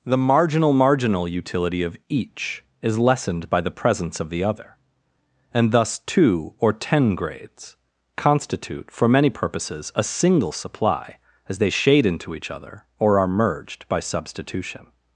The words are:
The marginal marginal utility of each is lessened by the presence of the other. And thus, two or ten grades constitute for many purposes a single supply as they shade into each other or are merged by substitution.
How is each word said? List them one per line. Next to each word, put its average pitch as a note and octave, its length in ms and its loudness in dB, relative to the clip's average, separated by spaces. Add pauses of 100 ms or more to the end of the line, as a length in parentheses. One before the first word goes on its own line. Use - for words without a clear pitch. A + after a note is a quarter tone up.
The B2+ 140 0
marginal D3 560 2
marginal B2 540 2
utility F2 560 -2
of E2+ 120 -4 (140)
each - 560 -6 (160)
is A2 160 -2
lessened A2+ 540 0
by F2+ 100 2
the F2 80 -4
presence F2+ 500 -2
of E2 120 -6
the E2+ 120 -2
other. - 340 -6 (760)
And A#2 180 2
thus, A#2 280 2
two F#2+ 580 2
or A2 160 2
ten B2 400 2
grades - 640 -10 (400)
constitute - 760 -2
for - 180 0
many C3+ 220 4
purposes E2 640 -6
a G#2+ 100 -2
single E3 480 0
supply - 680 -4 (300)
as F#2 120 -6
they G#2 100 2
shade C#3 380 4
into E2+ 260 -4
each D2+ 160 -12
other - 360 -14 (120)
or G#2 220 4
are F#2+ 80 2
merged - 600 -2
by F2+ 120 -2
substitution. - 880 -8 (280)